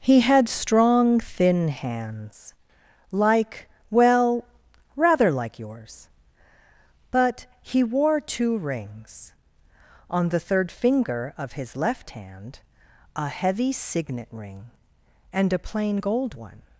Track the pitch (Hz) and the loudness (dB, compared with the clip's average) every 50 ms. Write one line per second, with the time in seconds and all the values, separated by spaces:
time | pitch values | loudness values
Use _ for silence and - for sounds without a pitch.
0 | - - 269 262 233 247 269 269 247 - - - - - 220 220 226 240 240 240 | 4 6 6 6 6 6 4 4 4 2 -2 -6 -2 2 4 4 4 6 4 4
1 | 240 240 240 233 - - - - 180 180 180 175 170 156 135 - - 123 117 113 | 4 4 2 0 -2 -4 -2 2 2 4 4 2 0 -2 -2 -4 -6 -6 -6 -6
2 | 113 110 110 107 107 104 - - - - _ _ _ _ _ _ _ _ _ _ | -6 -8 -10 -10 -12 -14 -16 -18 -20 -20 _ _ _ _ _ _ _ _ _ _
3 | _ _ - 196 208 214 220 226 220 - - - - _ _ _ _ _ 208 233 | _ _ -2 0 2 4 4 2 0 -2 -8 -20 -20 _ _ _ _ _ 4 6
4 | 240 240 247 247 247 240 240 240 - _ _ _ _ _ _ _ _ _ _ 269 | 6 6 6 4 2 2 0 -2 -6 _ _ _ _ _ _ _ _ _ _ 2
5 | 311 339 330 269 240 180 143 127 117 113 - - 113 107 110 113 110 - - - | 4 4 6 6 4 2 2 0 -4 -6 -8 -12 -14 -14 -14 -16 -18 -20 -20 -20
6 | - _ _ _ _ _ _ _ _ _ _ _ _ _ _ _ _ _ _ _ | -20 _ _ _ _ _ _ _ _ _ _ _ _ _ _ _ _ _ _ _
7 | _ _ - 254 254 247 240 - - _ _ _ _ - - 262 254 220 233 269 | _ _ 2 2 2 2 0 -4 -18 _ _ _ _ 0 2 2 2 2 2 2
8 | 294 311 311 302 302 - - - 240 233 233 214 165 143 135 117 104 104 104 110 | 2 2 2 0 -2 -6 -4 -2 -2 -2 -2 -2 -4 -4 -6 -6 -8 -10 -14 -18
9 | 110 - - - - - _ _ _ _ _ _ _ _ _ _ - _ - - | -18 -18 -16 -16 -18 -18 _ _ _ _ _ _ _ _ _ _ -20 _ -20 -20
10 | _ - 180 175 175 170 175 170 - - 196 190 185 180 - - - 247 269 277 | _ -4 -2 -2 0 0 0 -2 -2 0 0 0 0 -2 -6 -2 0 2 2 2
11 | 240 - 120 120 120 139 - - 143 123 - 147 131 117 - 131 151 208 254 - | 0 -2 -4 -6 -6 -8 -8 -10 -10 -8 -8 -10 -10 -10 -6 -4 -2 -2 -2 -4
12 | - - - 120 98 95 95 95 101 120 - - _ _ _ _ _ _ _ _ | -12 -18 -16 -16 -16 -16 -16 -16 -16 -16 -16 -18 _ _ _ _ _ _ _ _
13 | - - _ - 151 143 - - - 185 190 208 247 262 262 - - - - 175 | -20 -12 _ -6 -6 -6 -6 0 0 0 0 0 -2 -2 -2 -2 -4 -2 -2 -4
14 | 156 - 131 120 110 _ - 110 104 101 98 95 104 120 _ _ _ _ _ _ | -4 -4 -8 -8 -8 _ -14 -14 -14 -14 -14 -16 -18 -20 _ _ _ _ _ _
15 | _ _ _ _ _ - - 190 190 185 185 175 - - - 214 214 208 202 202 | _ _ _ _ _ -8 -2 -2 0 0 0 -2 -4 -6 -6 -4 -4 -2 -4 -4
16 | - 202 214 247 269 233 - 113 113 95 - 107 - _ _ | -2 -2 -2 -2 -4 -6 -8 -12 -16 -16 -16 -20 -20 _ _